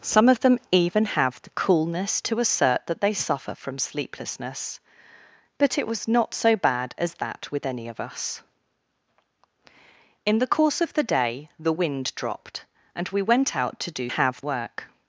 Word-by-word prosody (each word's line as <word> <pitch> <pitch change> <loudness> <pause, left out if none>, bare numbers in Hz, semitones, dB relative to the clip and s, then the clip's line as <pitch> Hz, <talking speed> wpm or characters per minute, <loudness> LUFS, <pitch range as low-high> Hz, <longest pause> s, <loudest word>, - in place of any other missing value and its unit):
Some 215 +2 +5
of 255 -2 +7
them 250 +1 +6
even 185 +4 +4
have 130 -10 +1
the - - -19
coolness 175 +2 +1
to 225 0 -1
assert 215 - +3
that 170 - -4
they 205 +1 +3
suffer - - -2
from - - -9
sleeplessness, - - -5 0.8
but 285 -2 +3
it - - +1
was 225 0 -4
not 230 0 +2
so 225 0 +4
bad 125 - 0
as 170 -1 -2
that - - -7
with 145 -1 -3
any 125 -3 -5
of 115 -2 -11
us. - - -5 1.8
In 210 +1 +4
the 255 - +2
course 310 +2 +3
of 340 - 0
the 300 - +2
day 130 - -1
the 160 0 +1
wind 150 -6 -2
dropped, - - -7 0.3
and 175 +1 -4
we 200 0 -1
went 235 - +3
out 125 -1 -2
to 175 - -3
do 125 -5 -5
have 130 +1 0
work. 130 -5 -5
175 Hz, 170 wpm, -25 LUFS, -, 1.8 s, of